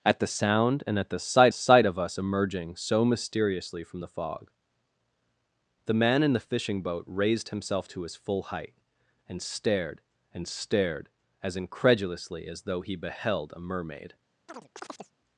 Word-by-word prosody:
At - - +4
the - - 0
sound 115 +7 +2
and 105 -2 0
at 95 - -2
the 90 - -4
sight 125 +5 +7
sight 125 0 +8
of 100 -4 0
us 85 - -3
emerging 95 -3 -2
so 110 +6 +1
mysteriously 105 -7 -1
from 90 +2 -12
the 85 - -10
fog, - - -8 1.4
the 110 - 0
man 120 +6 +4
in 145 - +4
the 115 - +2
fishing 105 -6 -3
boat 85 -1 -5
raised 105 +4 0
himself 100 -3 -4
to 90 - -9
his 80 - -10
full 100 -3 -4
height - - -9 0.5
and - - -10
stared - - -2 0.3
and - - -9
stared - - -1 0.3
as 95 -1 -5
incredulously 95 -1 +1
as - - -11
though 90 -3 -4
he 95 0 -7
beheld 85 - -4
a - - -15
mermaid. 85 -4 -9
100 Hz, 155 wpm, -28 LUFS, 90-115 Hz, 1.4 s, sight